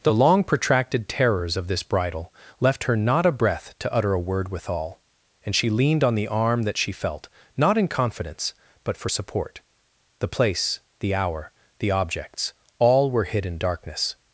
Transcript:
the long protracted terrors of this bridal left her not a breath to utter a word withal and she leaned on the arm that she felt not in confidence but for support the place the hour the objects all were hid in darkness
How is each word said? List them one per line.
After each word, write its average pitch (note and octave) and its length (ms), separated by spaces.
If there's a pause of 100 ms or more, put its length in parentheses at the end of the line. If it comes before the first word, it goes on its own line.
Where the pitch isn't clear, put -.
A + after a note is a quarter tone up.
the A2+ 120
long D#3+ 280
protracted B2+ 640
terrors F2+ 480
of F2+ 120
this F#2 160
bridal F2 500 (260)
left C3 260
her A#2+ 120
not C3 300
a F3 40
breath A2 460
to - 160
utter G#2 200
a F#2 60
word F#2 300
withal E2+ 500 (460)
and G#2+ 100
she A#2+ 140
leaned C#3 340
on A#2+ 120
the G#2+ 120
arm A2+ 360
that G#2 140
she - 140
felt - 380 (260)
not F3 220
in G3+ 100
confidence - 680 (280)
but - 140
for - 140
support - 500 (600)
the - 80
place - 520 (200)
the G2 140
hour F2+ 380 (280)
the G2+ 100
objects F2+ 640 (240)
all C3 320
were A#2 140
hid G2 200
in E2+ 140
darkness F2 580 (180)